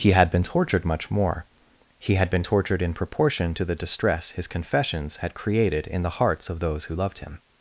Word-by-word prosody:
He 100 -2 +7
had 90 -3 +7
been 90 - +3
tortured 175 - +1
much 80 -3 -3
more; 100 -4 0 0.5
he 100 - +1
had 95 -2 +2
been 90 -1 +2
tortured 100 -1 +1
in 85 -2 -1
proportion 90 - 0
to 95 - -3
the 85 -1 -2
distress - - 0
his - - -5
confessions 75 -3 -1
had - - -5
created 105 -8 0
in 90 -1 -3
the 85 - -3
hearts - - +1
of 80 - -6
those 80 -3 -2
who 80 - -7
loved 95 +3 -3
him. - - -11
90 Hz, 215 wpm, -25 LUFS, 85-100 Hz, 0.5 s, He